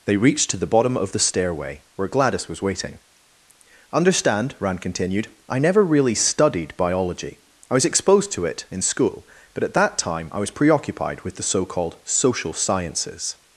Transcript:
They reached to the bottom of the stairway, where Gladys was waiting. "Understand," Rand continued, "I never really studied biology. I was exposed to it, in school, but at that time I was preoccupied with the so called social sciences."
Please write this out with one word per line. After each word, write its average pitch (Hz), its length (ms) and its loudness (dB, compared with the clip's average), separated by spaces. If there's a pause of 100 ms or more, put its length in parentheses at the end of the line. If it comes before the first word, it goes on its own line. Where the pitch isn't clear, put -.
They 104 120 2
reached 135 320 4
to - 80 -4
the 92 100 -2
bottom 117 300 4
of 98 160 -2
the 110 60 -4
stairway, 78 680 -2 (120)
where 95 120 -4
Gladys 123 400 0
was 82 140 -8
waiting. - 380 -4 (920)
"Understand," 135 680 2
Rand 92 220 -2
continued, 95 480 -4 (200)
"I 120 100 -2
never 185 240 4
really 143 320 4
studied 113 640 0
biology. 90 640 -2 (300)
I 120 40 2
was 131 100 4
exposed 202 480 4
to 90 120 -2
it, - 260 -4
in 95 120 -6
school, - 460 0 (260)
but - 100 -4
at - 100 -4
that 190 240 2
time 82 340 -6
I 101 80 -6
was 101 100 -4
preoccupied 123 720 0
with 92 140 -8
the - 80 -8
so 92 220 0
called 85 380 -6
social - 500 -2
sciences." 87 840 -4 (180)